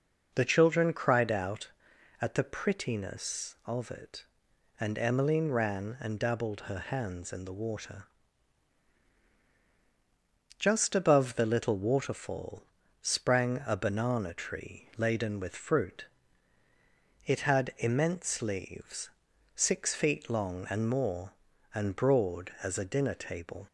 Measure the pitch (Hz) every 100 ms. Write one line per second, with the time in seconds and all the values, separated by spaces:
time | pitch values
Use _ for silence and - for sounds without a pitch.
0 | _ _ _ - 123 - 165 160 165 156
1 | - 123 113 104 92 107 - _ _ _
2 | - _ 120 - - - - 196 - 110
3 | 98 - - - - - - 120 113 -
4 | - - - _ _ _ _ _ 107 107
5 | 117 127 143 156 160 120 107 98 104 120
6 | 110 107 120 113 113 101 - 95 - 135
7 | 107 90 85 92 92 95 113 104 - 95
8 | - _ _ _ _ _ _ _ _ _
9 | _ _ _ _ _ _ _ _ _ _
10 | _ _ _ _ _ - 196 220 - 196
11 | 170 143 127 - 113 117 - 98 101 135
12 | - 113 - 90 87 - _ _ _ _
13 | - - - 123 123 123 139 104 107 101
14 | 120 123 90 - - 90 - 87 - -
15 | 113 113 110 104 90 - - 151 92 -
16 | - _ _ _ _ _ _ _ _ _
17 | _ _ - 131 147 135 131 - 117 123
18 | 165 180 - - 110 95 90 - - -
19 | - _ _ _ _ - - 185 - -
20 | 156 151 - 113 98 90 98 101 113 131
21 | 120 87 95 _ _ _ _ 110 101 92
22 | 131 135 95 87 92 - 98 98 92 139
23 | 135 87 - 87 85 92 95